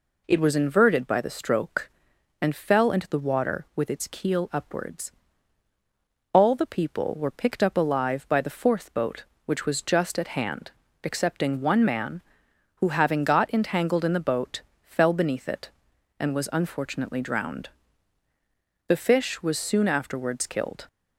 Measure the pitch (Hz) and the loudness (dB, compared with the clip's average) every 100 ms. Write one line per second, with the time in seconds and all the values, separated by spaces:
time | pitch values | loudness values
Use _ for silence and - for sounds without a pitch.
0 | _ _ - 165 156 147 143 185 233 151 | _ _ 0 2 4 2 2 4 6 4
1 | 127 110 - - - 113 - - - _ | 0 -2 -2 -8 0 0 0 -8 -10 _
2 | _ _ _ _ 151 147 - 208 233 190 | _ _ _ _ -4 -4 2 4 4 0
3 | - 147 139 135 131 - - - 147 143 | -2 -4 0 -2 -2 -6 -6 -6 -4 -4
4 | - - 190 180 180 147 - - - - | -8 -6 -2 -2 -2 -6 -6 -10 -10 -12
5 | - _ _ _ _ _ _ _ _ _ | -16 _ _ _ _ _ _ _ _ _
6 | _ _ _ 185 214 254 330 - 160 - | _ _ _ 6 6 4 -2 -2 -2 -2
7 | - 156 147 - 240 - 196 180 156 139 | -4 -2 -6 -2 -4 0 0 2 0 0
8 | 131 135 - 143 139 - 247 226 - - | 0 -4 0 0 0 0 0 0 -4 -6
9 | 117 - - _ - 147 - 139 - 170 | -4 -8 -20 _ -6 -4 -2 -4 0 0
10 | 175 - 170 147 107 73 - _ _ _ | 0 -6 -4 -4 -4 -6 -14 _ _ _
11 | - - 175 _ 143 135 139 214 214 117 | -10 -2 -4 _ -2 0 2 4 2 0
12 | 117 170 _ _ _ _ _ _ 185 156 | -6 -10 _ _ _ _ _ _ -2 2
13 | 151 151 147 151 - 226 214 180 170 175 | 2 2 2 2 2 -2 0 0 0 0
14 | 165 175 160 123 131 - _ _ _ - | 0 0 0 -2 -4 -12 _ _ _ 4
15 | 165 170 165 131 - - - _ _ _ | 4 4 0 -2 -6 -8 -10 _ _ _
16 | _ _ 147 139 139 160 175 - 135 - | _ _ -2 -2 -2 -2 -2 -4 -6 -6
17 | 131 127 127 117 87 67 67 _ _ _ | -4 -6 -4 -4 -4 -10 -14 _ _ _
18 | _ _ _ _ _ _ _ _ _ - | _ _ _ _ _ _ _ _ _ 0
19 | - 254 - - 165 151 - 208 208 143 | 4 2 2 -6 -4 -4 0 0 2 0
20 | - 131 127 123 - - - - - _ | -4 -6 -6 -6 -6 -4 -6 -10 -20 _
21 | _ | _